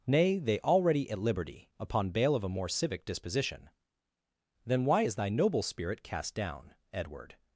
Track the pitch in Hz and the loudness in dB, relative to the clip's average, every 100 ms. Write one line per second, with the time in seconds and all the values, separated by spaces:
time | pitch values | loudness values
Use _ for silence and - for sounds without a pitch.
0 | - 143 185 190 123 104 135 185 175 147 | 4 4 4 4 2 2 4 4 4 2
1 | - 104 113 92 80 60 - _ - 113 | 0 0 0 0 -4 -8 -20 _ -2 0
2 | 95 98 131 135 98 95 90 - 160 92 | 0 2 2 2 0 -2 -2 -2 -2 -4
3 | - 90 90 113 135 73 71 _ _ _ | -6 -8 -4 -2 -2 -6 -16 _ _ _
4 | _ _ _ _ _ _ 113 127 131 185 | _ _ _ _ _ _ -2 0 2 2
5 | 214 107 101 110 208 139 - - 85 107 | 0 -2 -2 2 2 0 -4 -6 -6 -6
6 | - 87 - - 95 71 73 _ _ 95 | -6 -8 -6 -6 -6 -8 -16 _ _ -8
7 | 80 71 62 - _ | -8 -12 -16 -20 _